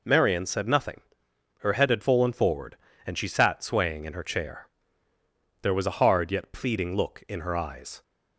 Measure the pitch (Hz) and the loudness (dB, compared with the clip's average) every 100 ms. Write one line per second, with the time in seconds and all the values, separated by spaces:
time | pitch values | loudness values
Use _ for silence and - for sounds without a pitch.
0 | - 147 123 87 92 - 104 143 - - | 4 4 4 2 -2 -4 0 0 -2 -14
1 | _ _ _ _ _ _ 104 101 135 113 | _ _ _ _ _ _ -2 2 2 2
2 | 135 123 123 117 98 71 62 - _ _ | 2 4 2 2 0 0 -8 -16 _ _
3 | - 87 95 - 113 - - 110 87 78 | -8 -6 -4 2 2 2 -2 0 0 -4
4 | 78 80 - - 78 - - _ _ _ | -8 -8 -6 -4 -6 -10 -18 _ _ _
5 | _ _ _ _ _ _ 104 95 95 - | _ _ _ _ _ _ -2 0 -2 4
6 | 120 92 87 95 - - 131 107 87 98 | 4 4 2 -4 -6 -6 -4 -2 -2 -2
7 | 92 - - 95 85 87 78 67 69 - | -2 -6 -10 -8 -4 -4 -4 -10 -16 -18
8 | _ _ _ | _ _ _